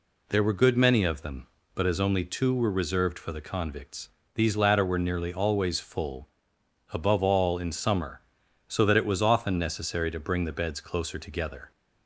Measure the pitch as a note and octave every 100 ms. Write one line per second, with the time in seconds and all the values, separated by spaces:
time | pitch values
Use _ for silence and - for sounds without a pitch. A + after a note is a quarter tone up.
0 | _ _ _ G#2 G#2 F#2+ C3 B2 B2+ A#2+
1 | F2+ D#2 D2+ C2+ - _ _ - F2+ E2+
2 | G2 G2 F2+ - C3 B2+ A#2 F#2 E2 F#2
3 | F#2 D#2+ - D#2 - F#2 E2 C#2+ C#2+ -
4 | - _ _ - A2+ G2+ G#2 G#2 F#2+ F2+
5 | F2+ F2+ F2 F2 G#2 G#2 F#2 E2+ - -
6 | D2+ C2 C#2+ _ _ _ _ _ _ F#2+
7 | F2+ G#2 F#2+ G2 F2+ F2+ F2 E2 A2+ F#2+
8 | D2 - _ _ _ _ _ - G#2 G#2
9 | G#2 F#2 G#2+ A2+ - F2 E2 - - F2
10 | E2 D#2 D2+ F2+ E2 D2+ E2+ D2+ - F2
11 | E2 E2 - D2+ D#2 C2+ - _ _ _